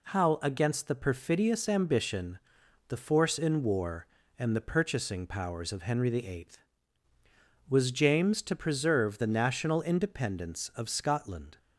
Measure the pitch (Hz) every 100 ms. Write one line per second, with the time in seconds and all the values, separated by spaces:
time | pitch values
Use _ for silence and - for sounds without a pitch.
0 | - 196 170 156 143 135 151 151 - 131
1 | 139 131 - 170 220 226 - 202 180 123
2 | - 98 87 92 _ _ _ _ _ 120
3 | - 151 160 - 160 156 120 95 87 82
4 | - _ _ - 120 110 - 160 160 123
5 | - 92 90 101 90 87 85 98 85 120
6 | 123 120 95 87 - - _ _ _ _
7 | _ _ _ _ _ _ - 135 127 123
8 | 147 151 190 214 - 175 165 139 156 147
9 | 107 101 110 110 123 - 160 160 160 175
10 | 196 - 120 90 85 80 - - 113 -
11 | 147 147 - 85 73 - _